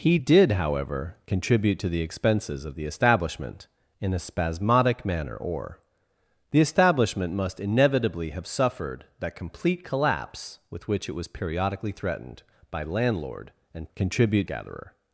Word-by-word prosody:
He 165 +2 +5
did, 170 - +7
however, 75 -2 -3
contribute 105 +1 +2
to 95 - -2
the 85 -1 -2
expenses 90 -5 -1
of 75 -3 -10
the 75 - -6
establishment 95 +1 +1 0.3
in 95 -1 -2
a 90 - -1
spasmodic 115 +10 +1
manner; 80 -8 -3
or - - -7 0.7
the 150 - +6
establishment 135 - +3
must 95 -1 -3
inevitably 110 - +2
have - - -10
suffered 65 -1 -2
that - - -6
complete 175 - -3
collapse 145 -1 -2
with - - -12
which - - -2
it - - -7
was - - -6
periodically 95 +5 -4
threatened 65 -9 -7 0.3
by 75 -2 -5
landlord 105 -1 -3 0.2
and 80 0 -12
contribute 105 +1 +2
gatherer. - - -10
100 Hz, 140 wpm, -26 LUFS, 80-125 Hz, 0.7 s, did